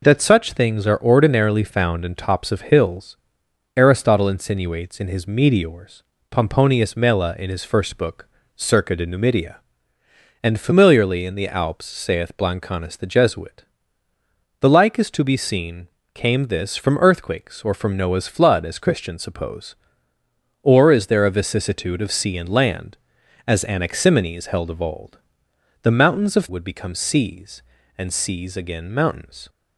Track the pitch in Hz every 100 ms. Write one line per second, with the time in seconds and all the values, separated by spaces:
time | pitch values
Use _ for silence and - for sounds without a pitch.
0 | 143 143 - 226 - - 117 107 101 104
1 | 117 127 156 120 107 107 101 101 87 85
2 | 87 87 - 95 - 101 - 151 98 90
3 | - - _ _ _ _ _ - 131 131
4 | - 104 98 95 - 98 90 82 87 -
5 | 95 95 90 110 143 110 82 85 90 -
6 | _ _ _ - 113 - 139 127 107 -
7 | 120 104 85 - 92 92 - 110 - -
8 | 82 - - _ _ _ - 110 - 87
9 | 85 92 120 113 82 - _ _ _ _
10 | _ _ _ _ 113 110 - 180 196 131
11 | 95 90 90 98 98 92 80 80 - -
12 | - 87 85 - 92 90 - 90 82 -
13 | 92 123 123 - 85 _ _ _ _ _
14 | _ _ _ _ _ _ 139 156 214 -
15 | 214 - 135 135 - 98 85 87 87 _
16 | _ - 120 127 131 90 90 - - 143
17 | 185 175 - 80 _ - 110 98 107 95
18 | 92 92 - - 165 92 82 - - 165
19 | - 82 - - 58 - - - _ _
20 | _ _ _ _ _ _ 139 127 151 135
21 | 104 107 101 98 - 107 - 95 90 87
22 | 104 - 107 90 85 110 127 82 80 _
23 | _ _ _ _ - 104 - 95 87 -
24 | 185 147 87 85 - 90 85 82 85 -
25 | - _ _ _ _ _ _ _ 117 117
26 | 156 185 208 208 - 90 87 - 95 87
27 | - 151 104 85 82 - _ _ _ -
28 | 92 - - 90 90 95 87 82 87 117
29 | 160 - - - - _ _